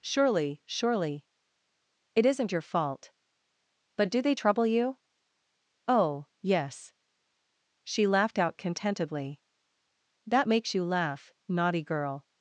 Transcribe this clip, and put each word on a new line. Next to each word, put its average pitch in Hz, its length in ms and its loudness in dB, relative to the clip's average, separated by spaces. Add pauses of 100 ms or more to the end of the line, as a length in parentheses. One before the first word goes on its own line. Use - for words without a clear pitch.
"Surely, 180 640 0
surely! 175 600 -2 (880)
It 226 100 4
isn't 262 260 2
your 170 100 -2
fault." 151 500 -4 (840)
"But 208 140 0
do 240 120 0
they 277 140 2
trouble 220 320 2
you?" 240 320 0 (920)
"Oh, 160 400 2 (140)
yes." 170 520 -2 (920)
She - 240 0
laughed 196 320 2
out 170 180 0
contentedly. 156 840 -4 (840)
"That 240 220 2
makes 220 300 0
you 180 100 0
laugh, 170 480 -2 (160)
naughty 175 340 0
girl!" 143 440 -4 (140)